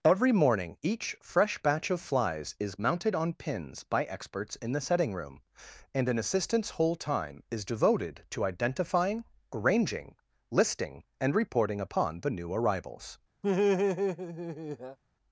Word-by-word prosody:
Every 255 +8 +7
morning 120 - +3
each 225 +2 -2
fresh 210 0 +2
batch 150 +4 +2
of 180 -2 0
flies 100 - -1
is 100 -2 -5
mounted 175 - +1
on 165 -1 0
pins 80 - -6
by - - +1
experts 100 +2 -7
in 115 - -6
the 145 +2 0
Setting 175 - +2
Room, 75 -7 -9 0.5
and 130 -2 +1
an 120 - +2
Assistant's 190 - +1
whole 165 +1 +2
time 80 - -3
is 105 -4 -5
devoted 115 - +2
to - - -1
identifying, 175 - 0 0.3
arranging, 220 -4 +1 0.3
listing - - +1 0.2
and 135 +2 +2
reporting 115 - +2
upon 85 -4 -1
the - - 0
new 85 -1 -6
arrivals. - - -2
130 Hz, 135 wpm, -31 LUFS, -, 0.5 s, Every